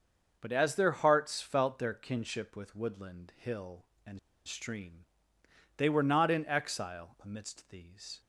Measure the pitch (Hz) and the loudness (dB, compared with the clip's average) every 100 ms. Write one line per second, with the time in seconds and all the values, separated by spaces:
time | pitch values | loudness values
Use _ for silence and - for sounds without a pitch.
0 | _ _ _ _ 113 123 151 147 190 135 | _ _ _ _ -4 2 2 4 2 6
1 | 156 151 147 - - 139 135 135 120 104 | 6 6 4 -10 0 2 2 0 -6 -6
2 | - 127 110 117 104 104 98 104 113 98 | -6 -6 -4 -8 -8 -12 -14 -4 -4 -4
3 | 95 90 87 _ 123 110 92 87 _ _ | -14 -14 -16 _ -6 -6 -6 -14 _ _
4 | - 98 _ _ - - - 110 90 85 | -16 -16 _ _ -14 -10 -8 -8 -10 -18
5 | 87 _ _ _ _ _ _ - 147 151 | -20 _ _ _ _ _ _ 0 2 4
6 | 139 147 165 160 147 147 - - 92 87 | 4 6 6 2 0 -2 -2 -8 -8 -10
7 | 85 _ 101 107 107 - _ 92 85 98 | -16 _ -12 -10 -10 -16 _ -20 -18 -18
8 | - - | -16 -14